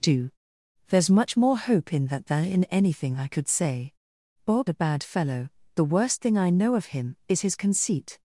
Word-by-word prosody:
'Do! 130 Hz, -5 st, +1 dB, 0.6 s
There's 185 Hz, -1 st, +4 dB
much 225 Hz, +5 st, +4 dB
more 255 Hz, +2 st, +5 dB
hope 215 Hz, -10 st, 0 dB
in 140 Hz, -3 st, 0 dB
that 140 Hz, 0 st, -6 dB
than 150 Hz, +2 st, 0 dB
in 185 Hz, 0 st, +2 dB
anything 170 Hz, -8 st, 0 dB
I 135 Hz, 0 st, -4 dB
could 145 Hz, 0 st, -5 dB
say. 135 Hz, -6 st, 0 dB, 0.5 s
Bob 230 Hz, +5 st, +1 dB
a 170 Hz, -, 0 dB
bad 150 Hz, -2 st, -2 dB
fellow; 135 Hz, -8 st, -3 dB, 0.3 s
the 165 Hz, -, +3 dB
worst 190 Hz, -, +1 dB
thing 230 Hz, -4 st, +1 dB
I 185 Hz, -3 st, +2 dB
know 205 Hz, +8 st, +3 dB
of 215 Hz, -7 st, -1 dB
him 130 Hz, -2 st, -7 dB
is 190 Hz, -3 st, +1 dB
his 195 Hz, -3 st, 0 dB
conceit. 200 Hz, -, -1 dB
175 Hz, 195 wpm, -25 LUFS, 140-200 Hz, 0.6 s, more